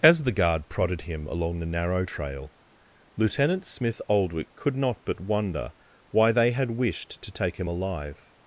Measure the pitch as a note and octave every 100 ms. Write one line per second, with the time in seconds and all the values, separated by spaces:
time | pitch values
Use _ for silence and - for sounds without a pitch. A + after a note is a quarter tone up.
0 | D#3 E3+ C3+ G2+ E2+ E2 - - F2+ F2
1 | - D#2 D2+ E2+ E2+ E2+ E2 E2+ F2 F#2
2 | F#2 - D2 C#2 C2+ _ _ _ _ _
3 | _ - G#2+ - C#3+ F#3 - - A#2+ -
4 | - G#2 F#2 E2 - - C#3+ C3 C3+ G#2+
5 | - - F#2+ G#2 G#2 D#2 A1+ - _ _
6 | _ G#2+ A2+ A2+ A#2+ B2 B2+ A#2 B2 -
7 | - - - - F#2+ - F2 F2 F#2+ E2+
8 | D2 C#2+ - _